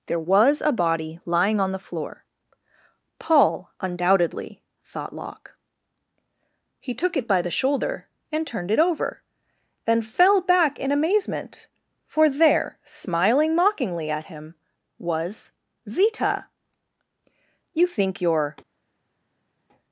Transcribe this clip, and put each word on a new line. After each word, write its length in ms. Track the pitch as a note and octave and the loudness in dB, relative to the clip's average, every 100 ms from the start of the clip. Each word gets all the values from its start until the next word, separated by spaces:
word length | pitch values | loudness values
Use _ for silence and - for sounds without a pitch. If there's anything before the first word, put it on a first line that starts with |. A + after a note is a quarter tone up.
| - | -4
There 120 | E3+ | -4
was 420 | D#3+ G3 B3 D4 | 2 4 4 2
a 100 | D4+ | 0
body 480 | A3 E3+ E3 D#3+ E3 | 0 0 0 -4 -8
lying 340 | - E3+ G3 G#3+ | -2 0 2 0
on 120 | F#3+ | -2
the 140 | F#3+ | -4
floor 400 | - E3+ B2+ - _ _ _ _ _ _ _ _ _ _ | -6 -6 -6 -10 _ _ _ _ _ _ _ _ _ _
Paul, 500 | - D#4+ F3 E3 F3+ _ | 2 4 4 0 -10 _
undoubtedly, 800 | F#3 F3+ F3+ G3 E3+ - - - _ _ | -6 -2 2 2 2 -2 -8 -12 _ _
thought 300 | _ - D3 | _ -8 -8
Locke. 420 | - - - - _ _ _ _ _ _ _ _ _ _ _ _ _ | -8 -10 -12 -20 _ _ _ _ _ _ _ _ _ _ _ _ _
He 160 | - | -8
took 200 | A#3 F4 | -2 -2
it 120 | E4+ - | -2 0
by 160 | F#3 | 0
the 80 | F3 | 0
shoulder 560 | - C4 C#4 D#3 - _ _ _ | -2 0 0 -2 -6 _ _ _
and 160 | D#4 D#4+ | -6 -4
turned 240 | G#3+ F3 | -6 -2
it 80 | A#3 | 2
over, 420 | F4+ D4+ - - _ _ _ _ _ _ | 2 0 -4 -6 _ _ _ _ _ _
then 160 | - A3+ | 0 0
fell 400 | A3 - F#4 G4+ | 0 2 4 4
back 380 | F#4 F4+ D#4 C#4 | 2 2 2 -2
in 120 | C4 | -2
amazement, 760 | C#4+ D#4+ G#4 - D3+ - - - _ _ _ _ | 0 2 0 0 -6 -6 -14 -18 _ _ _ _
for 240 | - D#4 | 2 2
there, 480 | C#4 D#4+ E3 - - | 4 4 4 -2 -10
smiling 720 | - - - E3+ F#3+ C4+ D#4 | -16 -12 -4 0 2 2 2
mockingly 540 | D#4+ F#4+ G#4 A3 E3+ D3+ | 2 0 0 -4 -4 -4
at 160 | D3+ | -6
him, 300 | - D#3 D#3 - _ _ _ _ | -6 -12 -12 -16 _ _ _ _
was 540 | E3+ D#3+ E3+ G#3+ - _ _ _ - | -4 -2 -4 -8 -16 _ _ _ -8
Zita! 600 | B3+ G#4+ A4 D#3+ - - _ _ _ _ _ _ _ _ _ _ _ _ | 0 0 2 -2 -2 -8 _ _ _ _ _ _ _ _ _ _ _ _
"You 120 | D4+ | 0
think 360 | F4 - F#3+ F#3+ | 0 2 -2 0
you're 340 | F3 D#3+ D3 - _ _ _ _ _ _ _ _ _ _ _ _ _ | 0 0 -2 -6 _ _ _ _ _ _ _ _ _ _ _ _ _